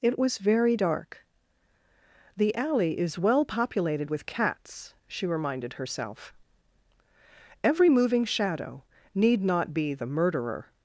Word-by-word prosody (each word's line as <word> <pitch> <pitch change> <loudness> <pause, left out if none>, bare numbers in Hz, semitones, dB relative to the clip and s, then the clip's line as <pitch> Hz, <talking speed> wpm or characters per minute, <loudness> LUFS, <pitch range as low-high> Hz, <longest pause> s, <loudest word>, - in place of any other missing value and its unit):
It 240 0 +2
was 260 0 +1
very 225 +4 +3
dark. 185 -8 -2 1.1
The 210 +1 +1
alley 245 - 0
is 175 -2 -2
well 235 - +4
populated 170 - -2
with 150 -1 -5
cats, - - -4
she 195 - -6
reminded 140 -8 -4
herself. 130 -2 -8 1.3
Every 345 +4 +6
moving 245 -4 +4
shadow 185 - -3 0.3
need 225 +2 +4
not 175 -4 0
be 150 -2 -2
the 125 -4 -7
murderer. 145 -5 -2
190 Hz, 120 wpm, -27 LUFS, 155-235 Hz, 1.3 s, Every